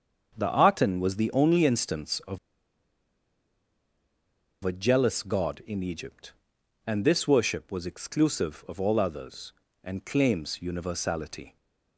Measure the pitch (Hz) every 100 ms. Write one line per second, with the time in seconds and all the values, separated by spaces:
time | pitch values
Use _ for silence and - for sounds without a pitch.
0 | _ _ _ 107 98 127 180 196 110 92
1 | 92 98 110 131 151 170 151 117 - 78
2 | 76 - - 95 _ _ _ _ _ _
3 | _ _ _ _ _ _ _ _ _ _
4 | _ _ _ _ _ _ 95 92 107 131
5 | 123 - 95 101 80 73 - 101 92 82
6 | 69 _ - _ _ _ _ _ - 104
7 | 113 170 - 135 - 80 - 92 87 -
8 | - 151 151 - 85 78 - 85 98 110
9 | 92 73 65 - - _ _ _ 92 95
10 | - 139 135 92 73 - 87 87 87 85
11 | - 82 73 - 67 _ _ _ _